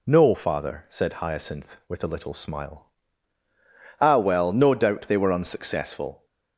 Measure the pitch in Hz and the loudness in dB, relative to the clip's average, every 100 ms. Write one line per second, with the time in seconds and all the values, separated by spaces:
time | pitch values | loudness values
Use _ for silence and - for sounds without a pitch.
0 | - 156 143 - - 73 73 78 _ - | 4 6 6 4 -2 -4 -6 -10 _ -4
1 | 87 - 82 78 - 76 - - _ 87 | -4 -4 -6 -4 -6 -10 -14 -20 _ -8
2 | 82 82 - 71 - 73 69 78 _ _ | -6 -8 -8 -10 -8 -8 -10 -14 _ _
3 | _ _ _ _ _ _ _ _ - _ | _ _ _ _ _ _ _ _ -20 _
4 | 151 139 98 90 90 107 143 120 110 104 | 4 4 4 2 2 4 4 4 2 0
5 | - 101 95 90 90 - - 80 - - | -2 0 2 0 -2 -6 -4 -4 -6 -8
6 | 71 - _ _ _ | -10 -10 _ _ _